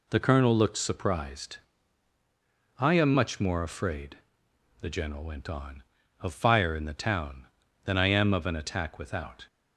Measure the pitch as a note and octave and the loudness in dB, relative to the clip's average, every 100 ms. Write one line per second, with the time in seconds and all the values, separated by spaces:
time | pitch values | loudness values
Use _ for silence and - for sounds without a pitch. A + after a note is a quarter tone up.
0 | _ G#2+ - C3 B2+ A2+ G#2+ - - F#2+ | _ 0 4 6 6 4 2 0 -6 -2
1 | G#2 F2 C#2+ C#2 - - _ _ _ _ | -2 -2 -6 -12 -16 -18 _ _ _ _
2 | _ _ _ _ _ _ _ - C3+ F3 | _ _ _ _ _ _ _ -2 2 4
3 | D3 C#3 A#2 - F#2+ F2 E2+ - G2 D2 | 4 4 2 0 0 0 -4 -4 -4 -4
4 | C#2+ - _ _ _ _ _ _ E2 F2+ | -10 -18 _ _ _ _ _ _ -8 -6
5 | D#2 D2 D#2+ D2 - D2+ C#2 C2+ _ _ | -6 -8 -10 -10 -8 -10 -10 -16 _ _
6 | _ _ - - A#2 A#2 E2+ D#2 D2+ D2 | _ _ -10 0 4 4 4 -2 -6 -6
7 | A2+ F#2+ D2 C2+ - _ _ _ - F#2 | -2 -2 -4 -12 -20 _ _ _ -2 2
8 | F#2+ G2+ G#2 F#2 E2+ D#2+ D2+ G2 D#2+ - | 4 4 4 2 0 -4 -6 -6 -6 -8
9 | E2+ F2+ D2+ - - _ _ | -10 -8 -10 -16 -20 _ _